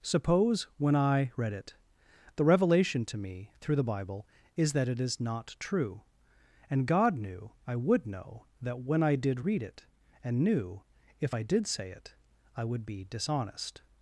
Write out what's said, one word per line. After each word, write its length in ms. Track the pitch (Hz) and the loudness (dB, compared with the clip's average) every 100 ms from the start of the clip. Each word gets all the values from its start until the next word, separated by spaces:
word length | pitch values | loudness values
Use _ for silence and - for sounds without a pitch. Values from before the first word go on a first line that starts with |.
Suppose 640 | - 160 - 175 226 220 - - | 0 0 4 4 4 2 -4 -2
when 180 | 147 | 2
I 360 | 147 139 139 131 - | 4 4 2 0 -2
read 160 | 113 | -4
it, 220 | 101 - - _ _ _ - - | -6 -12 -20 _ _ _ -20 -14
the 80 | - | 2
revelation 600 | 151 185 185 170 185 131 | 6 6 8 6 4 0
to 120 | 113 110 | -4 -6
me, 340 | 98 92 101 _ | -8 -12 -16 _
through 160 | - | -2
the 80 | 143 | 0
bible, 420 | 120 101 95 98 - _ _ - | 0 -2 -6 -10 -12 _ _ -2
is 160 | 156 | 0
that 160 | 143 127 | 0 0
it 100 | 120 | -2
is 200 | 127 - | -4 -2
not 360 | 117 113 - - | -4 -4 -10 -14
true, 420 | - 196 113 95 _ _ _ _ _ _ - | -4 -2 -2 -6 _ _ _ _ _ _ -4
and 180 | 135 127 | -2 2
God 280 | 170 226 | 4 2
knew 360 | 147 104 92 104 _ - | 0 -6 -10 -16 _ -8
I 80 | |
would 320 | 120 131 240 113 | -4 2 0 0
know 380 | 95 - 110 _ _ | -10 -12 -18 _ _
that 180 | 120 123 | -8 -8
when 240 | 127 160 | -2 2
I 120 | 156 | 4
did 300 | 139 135 123 | 2 0 -2
read 180 | 147 208 | -2 -2
it, 220 | 98 - - _ _ _ | -4 -14 -20 _ _ _
and 160 | 123 120 | -2 2
knew, 420 | 180 185 90 98 _ _ _ _ | 4 2 0 -10 _ _ _ _
if 160 | 147 | -4
I 80 | 117 | -2
did 240 | 110 208 208 | 0 0 0
say 240 | - 95 | -6 -8
it, 240 | 90 - _ _ _ _ - | -14 -20 _ _ _ _ -6
I 80 | |
would 220 | 117 120 110 | -4 -4 -6
be 200 | 101 95 | -10 -8
dishonest. 720 | 113 - 151 104 - - - _ _ | -6 -2 -2 -2 -8 -12 -14 _ _